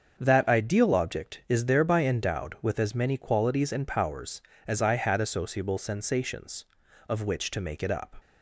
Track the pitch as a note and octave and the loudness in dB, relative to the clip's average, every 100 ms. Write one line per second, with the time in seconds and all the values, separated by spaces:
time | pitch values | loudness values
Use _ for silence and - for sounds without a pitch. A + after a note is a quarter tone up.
0 | _ _ B2+ C3 B2 A#2 A2+ G3 A#3 F#2 | _ _ 4 4 6 2 4 4 6 4
1 | E2+ D#2+ - - _ A#2+ B2 C3+ E3 E3+ | 2 -4 -8 -16 _ 0 4 2 4 2
2 | C3+ A#2+ G#2 D#2+ - - A2 G#2 A2 A#2 | 2 0 0 -2 -6 -4 -4 0 -2 0
3 | B2+ C3+ - A2 A#2 C#3 C#3+ C#3 C3+ - | -2 -2 0 0 2 0 -2 -2 -2 -2
4 | E2+ C2+ - - _ - - G#2+ A2 A#2+ | -2 -4 -12 -14 _ -18 -6 0 2 2
5 | A2 G2+ A2 F#2+ D#2+ G#2 F#2+ F#2+ - G#2 | 0 0 0 -2 -4 -4 -4 -4 -4 -6
6 | - B2+ B2+ - - - - _ _ - | -2 -4 -4 -10 -12 -14 -16 _ _ -20
7 | - A2 G#2+ E2+ - A2 F2 D2+ F#2 F2+ | -6 -4 -2 -4 -4 -4 -6 -4 -4 -4
8 | - - _ _ | -6 -18 _ _